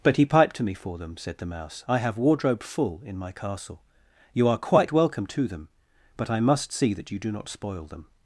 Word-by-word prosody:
"But 145 -4 +5
he 145 - +8
piped 155 +2 +6
to - - -3
me 100 -4 -2
for 95 -2 -10
them," 85 -1 -12
said 85 0 -9
the - - -10
mouse; 80 -2 -10
"I 125 +1 +2
have 120 -2 -2
wardrobe 135 -3 +3
full - - -3
in 100 -2 -10
my 90 -1 -9
castle. 100 -1 -10 0.5
You 120 0 +4
are 115 -1 +4
quite - - +4
welcome 155 -10 +2
to 135 +6 -1
them; 80 -6 -13 0.5
but - - -4
I 115 -1 0
must 140 +5 +3
see 130 -7 +1
that - - -13
you 100 - -5
do 110 +3 -4
not 105 0 -9
spoil 95 -6 -8
them. - - -16
110 Hz, 240 wpm, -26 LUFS, 90-135 Hz, 0.5 s, he